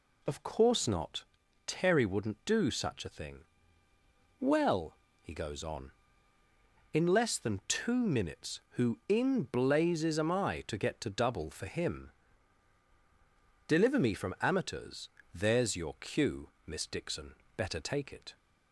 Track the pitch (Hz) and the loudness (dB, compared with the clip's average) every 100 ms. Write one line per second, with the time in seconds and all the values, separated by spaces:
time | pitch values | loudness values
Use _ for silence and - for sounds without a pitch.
0 | _ _ - 143 - - 233 226 - 90 | _ _ -6 -6 -8 4 4 6 0 0
1 | - - - _ _ _ - - 185 165 | -2 -10 -14 _ _ _ -12 0 4 4
2 | 107 101 107 101 - 226 147 - 87 - | 4 0 -2 -6 0 2 2 0 -4 -6
3 | - - 76 69 - _ _ _ _ _ | -12 -10 -12 -12 -20 _ _ _ _ _
4 | _ _ _ _ 262 302 269 104 80 _ | _ _ _ _ 0 2 2 0 -2 _
5 | _ _ - 76 78 73 80 73 65 _ | _ _ -12 -8 -6 -6 -8 -8 -10 _
6 | _ _ _ _ _ _ _ _ _ 156 | _ _ _ _ _ _ _ _ _ 0
7 | 170 202 233 - - 82 - - - 247 | 4 4 2 0 -2 -4 -2 -2 0 0
8 | 233 123 85 67 - - _ - 120 113 | 2 2 0 -6 -12 -12 _ -2 0 0
9 | - 214 262 262 139 123 131 147 170 165 | 0 2 4 0 0 0 2 4 2 2
10 | 160 156 156 185 165 78 - 107 120 - | 0 0 0 0 -2 -4 -6 -2 -2 -2
11 | 107 98 120 120 76 - - 165 170 71 | -8 0 0 0 -8 -8 -8 -2 -2 -4
12 | 65 _ _ _ _ _ _ _ _ _ | -12 _ _ _ _ _ _ _ _ _
13 | _ _ _ _ _ _ - 160 233 277 | _ _ _ _ _ _ 2 4 6 4
14 | 123 95 92 - 131 185 - 67 52 - | 2 0 -6 -2 0 0 -2 -10 -10 -14
15 | - - _ 85 104 120 113 87 80 - | -16 -20 _ 0 2 4 2 -2 -6 -8
16 | - - 131 69 73 _ - 76 - 92 | -6 0 0 -2 -12 _ -10 -8 -6 -8
17 | - - 71 - _ - 101 82 - 143 | -8 -12 -12 -18 _ -8 -6 -6 -4 -6
18 | 135 - - - _ _ _ | -6 -16 -18 -20 _ _ _